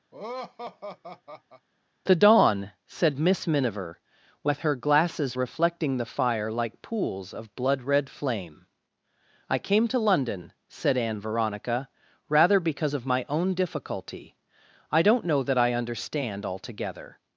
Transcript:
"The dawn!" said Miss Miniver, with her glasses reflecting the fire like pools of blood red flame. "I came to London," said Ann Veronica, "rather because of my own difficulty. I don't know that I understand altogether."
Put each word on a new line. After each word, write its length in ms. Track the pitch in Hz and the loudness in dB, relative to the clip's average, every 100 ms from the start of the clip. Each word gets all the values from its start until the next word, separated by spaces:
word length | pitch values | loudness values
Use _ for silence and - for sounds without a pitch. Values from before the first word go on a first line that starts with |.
| _ 131 214 254 233 - 233 _ 202 175 175 170 - 147 _ 127 _ _ _ _ - | _ -16 -12 -10 -12 -14 -16 _ -16 -16 -18 -18 -18 -20 _ -20 _ _ _ _ 0
"The 80 | |
dawn!" 560 | 175 208 220 131 101 98 _ _ | 6 6 8 4 2 -6 _ _
said 320 | - 160 135 | 0 0 2
Miss 300 | 165 190 - | 0 2 0
Miniver, 500 | 151 127 101 87 85 _ _ _ _ | 0 0 -4 -8 -12 _ _ _ _
with 200 | 147 143 | -4 0
her 160 | 160 131 | -2 -2
glasses 600 | 147 147 170 - 139 | 2 4 2 -2 -4
reflecting 640 | 127 127 - 170 _ 147 131 | -2 -4 0 0 _ -2 -2
the 80 | |
fire 480 | 117 - 127 113 107 | -4 -2 0 0 -2
like 300 | 113 117 _ | -2 -4 _
pools 500 | - 226 143 98 92 | -8 -4 -2 -4 -8
of 240 | 101 110 - | -12 -12 -4
blood 240 | 127 139 | -2 0
red 300 | 123 143 139 | 0 0 0
flame. 560 | - 143 110 87 76 87 _ _ _ _ _ _ _ _ | -6 -4 -2 -6 -14 _ _ _ _ _ _ _ _ _
"I 100 | 127 | -4
came 300 | - 208 226 | 2 2 2
to 100 | 254 | 2
London," 540 | 220 175 120 95 80 _ _ | 2 2 2 -4 -10 _ _
said 300 | - 151 127 | -2 0 2
Ann 200 | 113 107 | 0 -2
Veronica, 680 | 107 113 110 101 - 120 139 _ _ _ _ | -2 0 0 -2 -2 -2 -4 _ _ _ _
"rather 320 | 151 175 196 | 4 6 4
because 340 | 165 147 151 | 2 -2 -2
of 140 | 139 123 | -2 0
my 180 | 127 - | -2 0
own 260 | 151 185 | 0 0
difficulty. 800 | 185 180 147 - 101 - 90 78 _ _ _ _ _ _ | 0 -2 -4 -6 -6 -6 -14 -14 _ _ _ _ _ _
I 100 | 160 | 2
don't 240 | 190 240 | 4 2
know 200 | 175 147 | 2 0
that 120 | 127 123 | 2 2
I 180 | 123 | 2
understand 680 | 120 120 120 - 151 123 101 | 2 -2 -6 -6 -4 -4 -4
altogether." 760 | 101 95 - 104 101 87 73 - _ | -6 -6 -10 -6 -6 -6 -14 -18 _